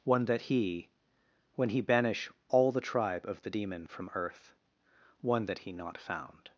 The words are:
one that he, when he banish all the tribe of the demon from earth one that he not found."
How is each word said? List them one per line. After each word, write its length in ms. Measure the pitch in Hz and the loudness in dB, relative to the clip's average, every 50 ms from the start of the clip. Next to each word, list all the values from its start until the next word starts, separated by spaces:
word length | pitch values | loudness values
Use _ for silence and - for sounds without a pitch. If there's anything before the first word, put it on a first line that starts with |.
| _ | _
one 220 | 131 127 123 123 | 4 4 4 4
that 180 | 110 120 113 | 2 0 0
he, 460 | - - 135 123 107 92 87 87 - _ _ _ _ _ _ _ _ _ _ _ _ _ _ | 2 2 2 2 2 0 -4 -6 -10 _ _ _ _ _ _ _ _ _ _ _ _ _ _
when 140 | - 127 113 | -2 0 0
he 100 | 104 127 | 0 0
banish 500 | 107 - 120 120 120 117 101 - - - - _ _ _ | 2 4 4 4 4 2 0 -2 -6 -10 -12 _ _ _
all 220 | - 127 131 131 | 6 6 6 6
the 100 | 123 131 | 4 0
tribe 440 | - - - 127 110 98 90 87 - | -4 0 0 0 0 0 -2 -4 -6
of 160 | 95 98 - | -8 -10 -8
the 80 | - | -8
demon 400 | - 95 107 104 95 92 85 82 | -6 -4 -4 -4 -4 -6 -8 -10
from 240 | - - - 92 90 - | -14 -12 -12 -12 -6 -4
earth 400 | 95 87 87 - - - - _ _ _ _ _ _ _ _ _ _ _ - _ _ | -4 -4 -4 -8 -12 -20 -20 _ _ _ _ _ _ _ _ _ _ _ -20 _ _
one 260 | - 123 120 117 107 | 0 0 0 2 0
that 140 | 98 92 - | -2 -4 -6
he 120 | - 101 | -6 -12
not 240 | 90 87 87 85 - | -10 -10 -10 -10 -12
found." 540 | - - - 92 156 143 - - - _ - _ | -12 -8 -6 -6 -6 -8 -12 -18 -20 _ -20 _